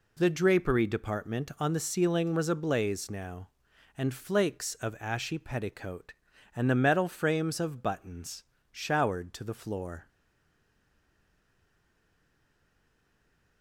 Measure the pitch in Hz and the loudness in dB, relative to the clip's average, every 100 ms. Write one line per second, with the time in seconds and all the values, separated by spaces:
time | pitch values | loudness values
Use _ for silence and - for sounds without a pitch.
0 | _ - 175 151 185 180 175 123 110 110 | _ 0 0 4 4 4 4 2 2 0
1 | - 104 107 117 143 - 151 165 - - | -2 -4 -2 -4 -4 -2 0 0 -2 2
2 | 175 170 170 165 156 160 156 127 104 98 | 2 4 2 0 0 0 2 2 2 0
3 | - 101 92 90 92 _ _ _ - - | -6 -8 -8 -10 -14 _ _ _ -20 -4
4 | 135 127 - 202 180 - - - 113 107 | -4 -4 0 2 2 0 -8 -4 -6 -6
5 | 107 117 - 160 - 131 104 - 98 90 | -4 -4 -4 -6 -4 -4 -4 -6 -10 -10
6 | - - _ _ - - 127 127 135 160 | -14 -20 _ _ -14 0 4 6 6 4
7 | 180 - 156 160 160 156 165 135 113 98 | 2 0 0 2 0 -2 -4 -2 -4 -4
8 | 95 87 82 - _ _ _ - - 151 | -10 -12 -12 -14 _ _ _ -12 -2 2
9 | 123 90 87 - 107 110 110 98 90 85 | 2 0 -6 -10 -10 -8 -6 -4 -4 -8
10 | - _ _ _ _ _ _ _ _ _ | -14 _ _ _ _ _ _ _ _ _
11 | _ _ _ _ _ _ _ _ _ _ | _ _ _ _ _ _ _ _ _ _
12 | _ _ _ _ _ _ _ _ _ _ | _ _ _ _ _ _ _ _ _ _
13 | _ _ _ _ _ _ | _ _ _ _ _ _